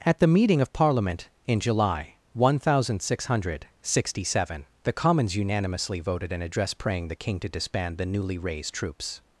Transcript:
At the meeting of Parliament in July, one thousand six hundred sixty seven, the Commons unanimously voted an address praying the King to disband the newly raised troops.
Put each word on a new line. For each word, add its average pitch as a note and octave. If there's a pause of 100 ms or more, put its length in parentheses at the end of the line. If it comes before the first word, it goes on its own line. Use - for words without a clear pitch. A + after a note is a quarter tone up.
At E3
the F3+
meeting F3
of B2+
Parliament A2+ (160)
in A#2
July, G2 (180)
one B2+
thousand C3
six -
hundred F2+ (160)
sixty -
seven, E2+ (160)
the A#2+
Commons C#3+
unanimously G2
voted F2
an F2
address F2+
praying F2
the D#2+
King G2
to G2+
disband F2
the F#2
newly F#2+
raised E2
troops. - (180)